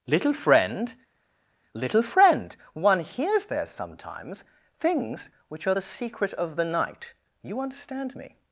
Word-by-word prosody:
"Little 290 0 +3
friend! 265 -6 +3 0.8
Little 220 +1 +2
friend! 355 +8 +5 0.2
One 190 +3 +4
hears 375 - -1
there - - -3
sometimes - - -11 0.3
things 320 -6 -2 0.2
which 155 +4 -8
are 190 - +3
the 195 - -1
secret 205 +1 -3
of 165 -3 -4
the 170 - 0
night! 320 - -3 0.3
You - - -7
understand 270 0 -7
me?" - - -16
245 Hz, 135 wpm, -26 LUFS, 190-300 Hz, 0.8 s, friend